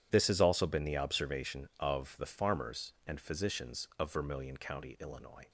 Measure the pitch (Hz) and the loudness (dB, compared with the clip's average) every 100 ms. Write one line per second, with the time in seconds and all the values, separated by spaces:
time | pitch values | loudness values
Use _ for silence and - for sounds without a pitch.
0 | _ 107 - 92 87 87 85 78 73 73 | _ 4 6 8 6 6 2 2 0 0
1 | 71 - 69 67 67 67 69 - 73 69 | 0 0 0 -2 -4 -8 -10 -4 0 0
2 | 67 - - - 101 87 60 - - _ | -2 -8 -8 0 2 2 -2 -8 -10 _
3 | - 73 - 78 98 - 62 62 - - | -8 -8 -6 -2 -2 -2 -6 -8 -10 -4
4 | 78 78 71 69 65 67 - 67 67 - | -2 -2 -2 -4 -6 -10 -6 -6 -8 -10
5 | 71 64 60 57 - | -10 -10 -14 -18 -18